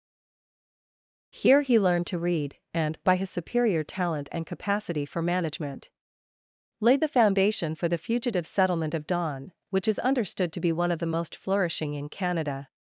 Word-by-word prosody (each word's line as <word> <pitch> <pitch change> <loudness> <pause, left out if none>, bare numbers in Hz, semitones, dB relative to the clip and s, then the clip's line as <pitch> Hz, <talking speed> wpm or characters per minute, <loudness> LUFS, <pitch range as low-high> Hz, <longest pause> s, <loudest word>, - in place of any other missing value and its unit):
Here 280 +2 +6
he 245 -5 +4
learned 175 -3 +2
to 175 -3 -2
read, 165 -5 -2 0.2
and, 160 -1 -1
by 185 0 +5
his 190 +1 -3
superior 185 0 0
talent 160 -3 -3
and 165 -1 -4
capacity 200 -7 -2
for 155 +4 -5
management, 165 -5 -3 0.9
laid 250 +7 +5
the 315 - +2
foundation 205 - +3
for 170 +2 -1
the 170 - +1
fugitive 225 0 -1
settlement 170 -5 +1
of 155 -2 -3
Dawn, 165 -3 -3 0.2
which 190 +1 0
is 215 - +2
understood 225 -9 0
to - - -5
be 170 -2 +1
one 175 +1 0
of 170 - -2
the 170 - -2
most 165 0 -2
flourishing 175 -6 -1
in 145 0 -6
Canada. 155 -8 -3
175 Hz, 165 wpm, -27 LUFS, 160-200 Hz, 0.9 s, Here